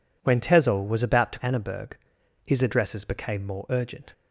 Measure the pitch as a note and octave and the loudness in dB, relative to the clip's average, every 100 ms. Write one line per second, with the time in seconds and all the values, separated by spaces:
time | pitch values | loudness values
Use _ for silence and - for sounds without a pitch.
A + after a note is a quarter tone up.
0 | _ _ C3 B2 - E3+ B2+ G2 G2+ A2 | _ _ 0 0 6 6 6 0 0 -2
1 | A2 A#2+ A#2 - B2 B2+ G2+ G2 G#2 - | 2 2 0 -4 -4 -4 -4 -8 -10 -16
2 | _ _ _ _ - C3 B2 B2 G2+ - | _ _ _ _ -2 0 2 2 0 -6
3 | - G2 - G#2 G2 F#2+ - B2+ A#2+ C#3 | -6 -6 -4 -6 -6 -8 -4 -4 -4 -10
4 | - - _ | -18 -20 _